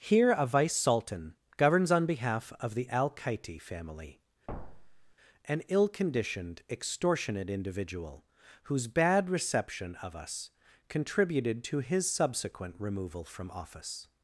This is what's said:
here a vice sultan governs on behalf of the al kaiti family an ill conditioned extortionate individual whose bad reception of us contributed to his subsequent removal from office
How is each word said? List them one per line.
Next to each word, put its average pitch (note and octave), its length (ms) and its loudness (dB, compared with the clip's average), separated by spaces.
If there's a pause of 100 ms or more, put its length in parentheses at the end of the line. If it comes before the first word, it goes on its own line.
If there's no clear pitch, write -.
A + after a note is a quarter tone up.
here A#3+ 280 8
a D3+ 160 4
vice C#3 280 4
sultan G2 600 2 (220)
governs E3 340 6
on E3+ 160 6
behalf B2 520 -2
of A2+ 140 -4
the B2 160 -4
al C3+ 220 2
kaiti F#2+ 500 -6
family D#2+ 580 -10 (1300)
an D#3 240 -2
ill G3+ 180 6
conditioned A2+ 800 -2
extortionate A2+ 840 -2
individual F#2 760 -6 (380)
whose C3 240 -2
bad F3+ 420 4
reception G#2+ 720 -2
of F#2 140 -10
us - 340 -12 (400)
contributed C#3+ 760 0
to D3 160 -2
his E3+ 280 0
subsequent G#2 680 -4
removal F#2+ 460 -4
from F#2 260 -10
office - 600 -12 (140)